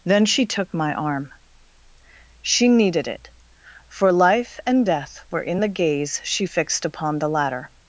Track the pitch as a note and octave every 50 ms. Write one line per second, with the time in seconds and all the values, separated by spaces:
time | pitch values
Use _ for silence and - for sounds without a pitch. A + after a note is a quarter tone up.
0 | _ F3 G3 G#3 A3 G#3 - - B3 - - G#3 F#3+ - - E3 D#3 D3+ - -
1 | D3+ D3+ C#3+ C#3 C#3 C#3+ - - _ _ _ _ - _ _ _ _ - _ _
2 | - - - - - - - - - - - - A#3+ B3 A#3+ A#3 G#3+ F#3+ E3 D#3+
3 | C3 A#2+ G#2 - - - - - - _ _ _ _ - - - _ _ - -
4 | G3 F#3+ F3+ F3+ F3+ F3+ G3+ A#3+ A#3+ - - - - B3 B3+ C4 A#3+ F#3+ E3 D3
5 | C#3+ - - - - - F3 D#3+ - - E3+ F#3 G#3+ G#3 F#3 F#3+ F3 D#3 D3 C#3+
6 | D3 C#3+ - - - - - - G3+ F3 - E3+ D#3 - - - - E3+ - -
7 | D#3+ D3+ D3+ D3+ D3+ D3+ D#3 D3+ D3 C3+ B2+ B2+ B2+ - _ _ _